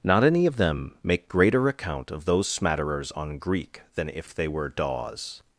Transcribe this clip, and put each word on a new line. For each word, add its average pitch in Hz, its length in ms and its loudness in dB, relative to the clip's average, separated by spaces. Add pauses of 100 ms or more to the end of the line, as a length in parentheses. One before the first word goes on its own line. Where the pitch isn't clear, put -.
Not 98 200 6
any 170 220 6
of 147 120 0
them 73 460 0
make 87 260 0
greater 110 380 4
account 78 420 -6
of 78 160 -10
those 90 220 2
smatterers 73 640 -2
on 76 280 -8
Greek 92 440 -4 (140)
than 80 120 -4
if - 260 -12
they 80 140 -2
were 76 220 -4
daws. 62 720 -6 (160)